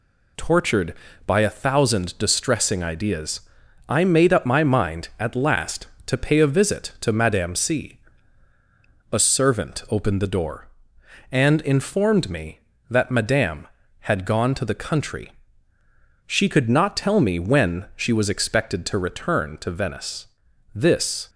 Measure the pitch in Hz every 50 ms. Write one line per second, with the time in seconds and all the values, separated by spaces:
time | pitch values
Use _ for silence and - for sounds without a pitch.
0 | _ _ _ _ _ _ _ - - - 160 175 - - - 104 85 82 - -
1 | - - - - - - 95 107 107 101 - - - 135 131 147 143 117 117 98
2 | 90 87 - - 110 98 - - - - 120 104 - - 107 90 87 85 82 82
3 | 104 104 92 78 78 78 - - - - - - - - _ - - - 117 151
4 | 185 196 165 160 170 180 185 170 - 127 123 147 160 139 127 127 95 78 82 85
5 | 82 - - - 104 117 - 123 135 151 123 85 80 - - - - - - -
6 | - - 131 - - - 151 151 156 143 139 185 214 - - - - - - -
7 | - 120 107 110 117 113 107 95 87 85 90 - - - 165 131 - - - _
8 | _ _ _ _ _ _ _ _ _ _ _ _ _ _ _ _ _ _ _ _
9 | _ _ - 104 - - - - 131 135 127 110 80 67 - - - - 110 104
10 | - 107 98 95 101 95 104 92 82 76 69 - - - - _ - _ _ -
11 | _ _ - - - - - 131 135 143 156 156 - 139 139 135 - - - 196
12 | 202 220 220 190 - 95 87 80 78 82 - _ _ _ _ _ _ _ 110 127
13 | 123 - 127 120 110 104 131 143 120 85 80 71 - - _ _ _ _ _ _
14 | - - 110 92 92 101 110 110 117 127 135 - 127 107 101 - - - 165 151
15 | - - - 65 53 - _ - _ _ _ _ _ _ _ _ _ _ _ _
16 | _ _ _ _ _ - - - 202 196 - 156 123 110 120 151 185 208 - -
17 | - 202 208 214 143 98 87 85 85 101 135 147 113 87 85 87 98 - - -
18 | - - 117 110 104 101 92 - - - - - - - - 90 82 - - 101
19 | 90 87 - - - - 170 120 78 73 78 - - 101 85 87 101 85 69 67
20 | - - - - - - _ _ _ _ _ _ _ _ - 104 123 170 127 -
21 | - - - - - - _